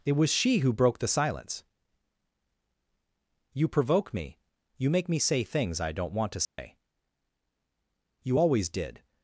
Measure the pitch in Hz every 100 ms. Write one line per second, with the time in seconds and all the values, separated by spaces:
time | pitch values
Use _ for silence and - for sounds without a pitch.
0 | - 143 156 - 254 226 131 110 127 -
1 | 113 - 147 76 - - _ _ _ _
2 | _ _ _ _ _ _ _ _ _ _
3 | _ _ _ _ _ 131 156 - 123 180
4 | - 101 71 - _ _ _ _ 135 180
5 | 175 160 - 135 113 151 101 82 82 80
6 | 87 104 107 - - - 60 _ _ _
7 | _ _ _ _ _ _ _ _ _ _
8 | _ _ 127 131 170 120 85 95 73 57
9 | _ _